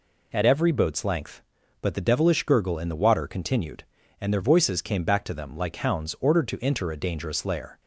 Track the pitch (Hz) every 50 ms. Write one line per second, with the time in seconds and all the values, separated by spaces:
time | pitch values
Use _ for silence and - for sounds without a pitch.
0 | _ _ _ _ _ _ - 107 104 120 139 147 165 170 151 110 95 82 - -
1 | - 101 90 78 76 - - - _ _ _ _ _ _ _ _ - 101 90 101
2 | 87 110 120 135 160 170 165 - - - 143 117 90 92 85 78 85 85 80 78
3 | 92 113 113 90 73 - - 95 85 - 135 117 82 76 62 - - _ _ _
4 | _ _ _ _ 101 101 104 98 92 120 160 175 165 - 95 85 - - 107 92
5 | 82 87 101 101 - - 85 73 73 71 71 76 90 85 - - - 131 101 80
6 | 78 78 - _ - 139 165 170 139 - - - - 139 143 - 95 82 80 76
7 | 92 90 85 78 78 78 76 - - 95 87 76 65 - - _ _